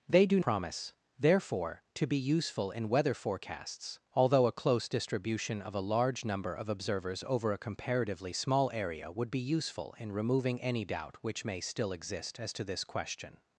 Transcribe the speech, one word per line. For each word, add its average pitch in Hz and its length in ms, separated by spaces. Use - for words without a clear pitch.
They 180 180
do 196 160
promise, 98 520
therefore, 123 640
to 151 120
be 143 100
useful 135 540
in 113 180
weather 135 260
forecasts, - 840
although 127 340
a 110 60
close - 360
distribution 110 720
of 101 140
a 98 100
large 120 400
number 98 300
of 107 140
observers 95 580
over 113 260
a 98 60
comparatively 98 760
small 135 400
area 87 380
would 110 200
be 135 80
useful 135 600
in 107 140
removing 123 480
any 120 240
doubt 80 360
which 110 240
may 95 160
still 101 320
exist 85 460
as 113 140
to 107 120
this 95 200
question." - 520